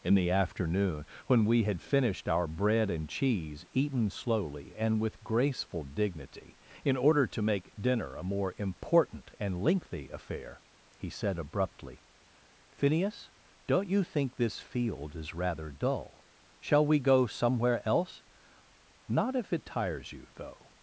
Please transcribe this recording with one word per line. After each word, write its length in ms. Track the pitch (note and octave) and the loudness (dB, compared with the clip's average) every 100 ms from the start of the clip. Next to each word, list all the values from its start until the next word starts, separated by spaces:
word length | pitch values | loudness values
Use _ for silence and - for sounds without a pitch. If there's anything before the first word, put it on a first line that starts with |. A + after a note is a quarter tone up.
In 120 | F#2+ | 4
the 160 | F#2+ F2 | 4 4
afternoon, 720 | F#2+ F2+ - E2 F2+ G2 D2+ D2+ - - | 2 0 0 0 2 0 -2 -8 -16 2
when 180 | B2 | 4
we 180 | G#2+ A#2+ | 4 4
had 180 | G#2 F2+ | 2 -2
finished 460 | - C#3 B2 F#2 - | 0 2 2 -2 -2
our 200 | E2+ E2 | 0 0
bread 420 | D#2+ G#2 A2+ G#2 | 0 2 2 0
and 180 | E2 D#2 | -2 -4
cheese 600 | - C3+ G#2 D#2 D2 - | -2 0 0 -4 -10 -4
eaten 380 | B2 C#3+ C3 G#2+ | -2 0 0 0
slowly 640 | - A#2+ A2 D#2+ D2 C2+ | -2 -2 0 -2 -6 -10
and 240 | G#2+ A2 A2 | -4 0 2
with 240 | A2 - | 0 -4
graceful 600 | - A2+ C#3+ C3 - E2+ | -2 0 0 -2 -6 -8
dignity, 760 | C#2+ D#2 G#2 D#2+ C#2 - - - - - | -6 -2 -2 -2 -12 -16 -20 -20 -20 -4
in 140 | C#3+ C3 | -2 2
order 300 | C3+ D3 B2 | 4 4 2
to 140 | - | 0
make 320 | G#2+ G2+ - - | 0 0 -4 -4
dinner 360 | B2 B2 C#2+ | 0 0 -2
a 80 | C#2 | -6
more 320 | F2+ G2 F#2+ - | -4 -2 -2 -2
important 720 | G2 - - E3+ C#3+ G#2+ - - | -6 -6 2 2 2 -6 -14 -6
and 200 | G2+ F2+ | -4 0
lengthy 480 | G#2+ F#3+ - D#2+ C#2 | 0 0 -2 -10 -8
affair 500 | D2+ - D2+ B1 - - _ _ - | -14 -8 -8 -8 -16 -20 _ _ -10
he 120 | - | -10
said 280 | - G#2 E2+ | -4 -4 -4
abruptly 640 | D#2 G#2 F#2+ - C2 B1+ _ _ _ - - _ _ | -4 -2 -4 -4 -16 -16 _ _ _ -20 -20 _ _
"Phineas, 600 | - C#3+ D#3+ G3 - - _ _ _ - | 0 2 2 0 -4 -20 _ _ _ 0
don't 220 | C#3+ G3 | 0 2
you 160 | G3 | 0
think 320 | F#3 D3+ C3+ - | 0 0 -2 0
this 240 | A#2 - | -2 -2
field 560 | - B2 A#2+ C#2+ D2+ D#2 | -6 -2 -2 -2 -6 -8
is 180 | D#2 | -8
rather 340 | E2+ F2+ D#2+ D#2 | -2 -2 -2 -8
dull? 560 | C#2+ B2+ A#2+ - - _ _ - _ | -4 -2 -2 -6 -18 _ _ -20 _
Shall 260 | - D3 D3+ | 2 4 4
we 140 | D3+ | 4
go 260 | C3 C3 A#2+ | 6 6 4
somewhere 560 | - B2 B2+ A#2+ A#2 | 2 2 2 2 2
else? 380 | A2 C3 F3+ - - - - - - - - _ - | 2 2 0 -10 -20 -20 -20 -20 -20 -20 -20 _ -2
not 260 | B2+ A3+ | 0 0
if 160 | C4 - | -2 -2
it 140 | E3 | -6
tires 480 | - B2 G2 D2 - | -4 -4 -2 -4 -8
you, 160 | C#2 C2 | -14 -16
though." 360 | - D2 - - - | -12 -12 -14 -20 -20